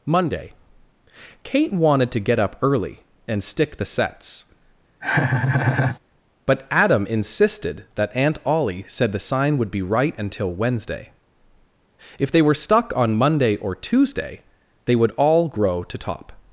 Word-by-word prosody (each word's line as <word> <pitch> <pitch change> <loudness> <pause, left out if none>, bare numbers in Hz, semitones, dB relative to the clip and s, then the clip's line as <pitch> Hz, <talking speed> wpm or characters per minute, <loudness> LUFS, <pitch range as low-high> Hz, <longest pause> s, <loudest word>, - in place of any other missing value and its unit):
Monday 175 +4 -1 0.9
Kate 290 +1 0
wanted 145 -8 +3
to 120 - 0
get 115 +3 +1
up 100 -3 -1
early 135 0 0 0.3
and 105 -4 -3
stick 100 0 -1
the - - -5
sets, - - -3 1.9
but 135 0 +1
Adam 155 - +4
insisted 115 - 0
that 105 +3 -2
Aunt 150 +4 +1
Ollie 135 - -1
said 120 -5 -1
the 105 - -3
sign 140 +5 +1
would 115 -6 -2
be 100 - -3
right 110 - 0
until 100 -2 -4
Wednesday. 115 +4 -4 1.1
If 140 0 -2
they 165 - +6
were 150 -1 +5
stuck 215 +11 +2
on 120 -3 +2
Monday 130 -3 +3
or 95 -3 -6
Tuesday, 260 - -1 0.4
they 120 - +3
would 115 -2 +3
all 160 +6 +4
grow 95 -7 -1
to - - -10
top. - - -9
125 Hz, 140 wpm, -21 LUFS, 105-155 Hz, 1.9 s, they